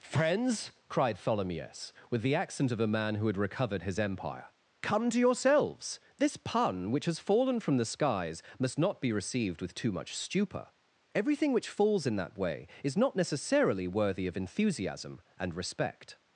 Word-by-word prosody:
"Friends," 195 - +1 0.2
cried - - +2
Tholomyès, 95 -6 -4 0.2
with 120 -2 -1
the 135 - +3
accent 140 -3 0
of 120 - -2
a 110 -2 +2
man 110 -1 +1
who 105 +1 0
had 105 - 0
recovered 100 -1 -1
his 100 +1 -3
empire, 95 -11 -4 0.3
"Come 225 +4 +2
to 240 - +2
yourselves. 250 +3 +4 0.2
This 290 +1 +2
pun 95 - 0
which 145 +6 0
has 170 -3 -1
fallen 245 +4 +3
from 155 -10 +2
the 115 - +2
skies 85 -6 -1 0.2
must 130 +1 -1
not 185 +5 +2
be 125 -4 0
received 105 -3 -2
with 90 - -7
too - - -1
much - - -6
stupor. 190 +1 -2 0.4
Everything 295 -1 +2
which 220 - +1
falls 205 -7 +3
in 115 - +1
that 90 -4 -5
way - - -3 0.2
is 140 +4 -2
not 260 +1 +4
necessarily 170 - +2
worthy 95 0 0
of 90 - -4
enthusiasm 100 - -2 0.2
and - - -4
respect. - - -5
130 Hz, 170 wpm, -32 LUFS, -, 0.4 s, yourselves